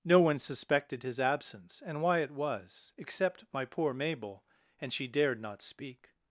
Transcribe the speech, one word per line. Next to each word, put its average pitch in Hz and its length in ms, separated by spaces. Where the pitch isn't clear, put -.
No 175 160
one 151 200
suspected 135 640
his 127 160
absence, 147 680
and 151 160
why 175 180
it 143 120
was, 135 680
except - 560
my 135 120
poor 147 280
Mabel, 123 500
and 131 120
she 131 160
dared 131 320
not 107 220
speak. - 520